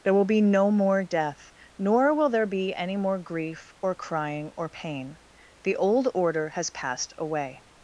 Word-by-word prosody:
There 195 0 +4
will 200 0 +6
be 215 +1 +4
no 200 -1 +5
more 195 -1 +4
death, 155 -5 -3 0.2
nor 230 +8 +4
will 305 -1 +4
there 225 -3 +2
be 190 -1 -2
any 185 +3 -4
more 195 -1 0
grief 165 -2 -8
or 190 -1 +1
crying 150 -3 -5
or 165 - -5
pain. 150 -2 -10 0.4
The 195 - 0
old 235 +8 +3
order 165 -4 +1
has 170 +1 -3
passed 125 - -4
away.' 150 -5 -5
185 Hz, 175 wpm, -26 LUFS, 160-200 Hz, 0.4 s, will